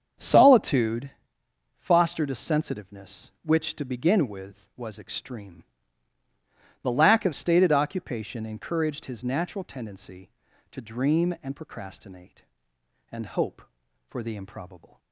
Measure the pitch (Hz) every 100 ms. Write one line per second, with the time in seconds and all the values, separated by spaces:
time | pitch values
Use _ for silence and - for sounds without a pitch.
0 | _ _ - 233 269 247 - 131 113 117
1 | 139 _ _ _ _ _ _ _ - 170
2 | 170 - 143 131 - 151 - 107 98 101
3 | 98 - - _ 156 156 - - 127 123
4 | 151 208 123 98 98 - _ - 117 107
5 | - - - 120 101 85 _ _ _ _
6 | _ _ _ _ _ _ _ _ 131 120
7 | 165 220 175 143 - 170 180 147 147 185
8 | - 113 107 117 110 107 - 165 156 147
9 | - 117 123 139 175 202 185 135 110 98
10 | - 92 95 _ _ _ _ - 107 117
11 | 135 160 175 175 135 135 - - 98 -
12 | 101 92 90 _ _ _ _ _ _ _
13 | _ 117 104 - 127 - - _ _ _
14 | _ 127 113 107 98 104 90 90 - _
15 | _